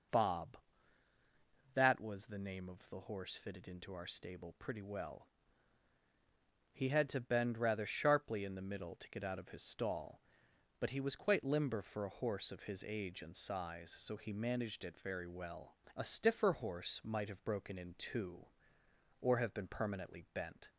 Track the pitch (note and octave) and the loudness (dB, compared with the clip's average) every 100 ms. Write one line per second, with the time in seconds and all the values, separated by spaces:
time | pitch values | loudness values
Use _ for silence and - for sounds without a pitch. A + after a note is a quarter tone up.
0 | _ A#2+ G2+ F2 D#2+ - _ _ - _ | _ 6 6 2 -4 -14 _ _ -20 _
1 | _ _ _ _ _ - - C3+ C3 - | _ _ _ _ _ -20 -4 6 6 6
2 | G#2+ G2+ G2+ G2+ G2 F#2+ F#2 F2+ - F#2+ | 0 -4 -6 -6 -4 -4 -6 -10 -10 -10
3 | - G2+ F#2 - G#2+ F2+ F2+ F2+ G2 F2+ | -6 -6 -4 -6 -6 -8 -10 -10 -8 -8
4 | F2 - F#2 F#2 F2 - - A2 G2+ G2+ | -6 -6 -6 -8 -10 -8 -6 -4 -4 -4
5 | D#2+ C#2 - _ _ _ _ _ _ _ | -4 -8 -16 _ _ _ _ _ _ _
6 | _ _ _ _ _ _ _ - B2+ D3 | _ _ _ _ _ _ _ -2 2 4
7 | C#3+ C3+ A#2+ A#2+ A#2+ A2+ A#2 G#2+ G#2 - | 2 -2 2 2 4 2 2 2 0 2
8 | D3 D3 - A2 G2 F#2+ F#2+ G2+ E2+ - | 6 6 4 -2 0 -2 -4 -4 -4 -8
9 | - G#2+ G2 F#2+ G2 G2 - - A2+ F2 | -8 -4 -2 -4 -6 -8 -8 -2 0 0
10 | D2+ - _ - _ _ _ _ B2 C3+ | -4 -14 _ -20 _ _ _ _ -2 0
11 | C3+ - - G3+ C3+ D3 C#3+ A2+ - G#2+ | -2 0 4 4 4 4 4 0 -2 -2
12 | G2 - B2 G2 - F#2+ - F#2+ A2 G#2+ | -2 0 0 0 -4 -6 -4 -4 -2 -2
13 | F#2+ F2+ D#2 E2 - F#2+ F2 E2+ E2+ - | -2 -4 -8 -4 -2 -2 -2 -6 -8 -8
14 | - G#2+ - G2+ A#2 B2 A#2 - F2+ - | -6 -4 -2 0 2 2 0 -4 -8 -6
15 | G2 F#2 F2 F2+ F2 E2+ - - - - | -4 -4 -4 -6 -6 -6 -10 -18 -14 -2
16 | A#2 - A3+ A3 G#3 D#3+ A2+ F2 - - | 0 6 4 6 4 4 -2 -2 -4 -4
17 | G#2 A2 G#2 F#2+ - G#2 - F#2 F2+ F2 | 0 0 0 -2 0 -2 -2 -6 -6 -8
18 | - A#2+ F#2 F2 - _ - - _ _ | -2 0 -2 -6 -14 _ -20 -20 _ _
19 | _ _ B2+ B2 A#2 - F#2 - G#2+ G2 | _ _ 4 6 4 0 -4 0 0 0
20 | F2+ F2+ E2 - E2 - - | -4 -10 -6 -4 -4 -6 -18